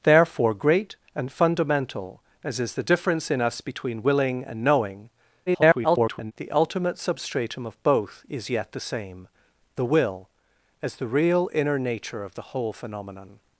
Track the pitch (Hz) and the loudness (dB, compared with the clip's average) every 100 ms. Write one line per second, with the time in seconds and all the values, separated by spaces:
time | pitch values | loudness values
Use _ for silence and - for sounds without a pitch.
0 | - 156 165 - 117 101 147 180 214 - | 8 6 6 2 0 2 2 2 0 -18
1 | _ - 135 - 170 165 147 143 135 107 | _ -8 -8 0 2 2 0 0 -2 -8
2 | 92 - _ _ 156 113 117 - 117 175 | -10 -14 _ _ -8 -4 -4 -4 0 0
3 | - 165 - 135 120 - - - 131 113 | 0 -2 -2 0 0 -2 -12 -8 -6 -2
4 | 117 143 131 127 - 113 123 143 104 98 | 0 2 0 -4 -8 -2 4 4 2 -6
5 | 110 _ _ _ - 180 156 - 160 127 | -18 _ _ _ -4 4 6 6 2 4
6 | 113 - 110 - - 151 160 190 180 - | 2 0 -10 -10 -2 0 2 0 -2 -2
7 | - 156 - 139 117 - 117 - 151 131 | -4 -4 -4 -4 -4 -6 -10 0 2 4
8 | 98 - _ 135 107 117 - - - 123 | 2 -12 _ -10 -4 -4 -4 -10 -6 -6
9 | 98 92 92 _ _ _ _ - 123 156 | -8 -14 -18 _ _ _ _ -6 2 2
10 | 113 92 92 _ _ _ _ _ 139 - | 2 -4 -14 _ _ _ _ _ -10 -6
11 | 120 135 170 175 180 156 147 143 127 113 | -2 2 2 2 0 -2 0 -2 -2 -4
12 | - 113 98 - - 131 117 104 113 107 | -8 -10 -10 -12 -10 -6 -6 -8 -10 -10
13 | 98 95 98 101 _ | -10 -14 -18 -20 _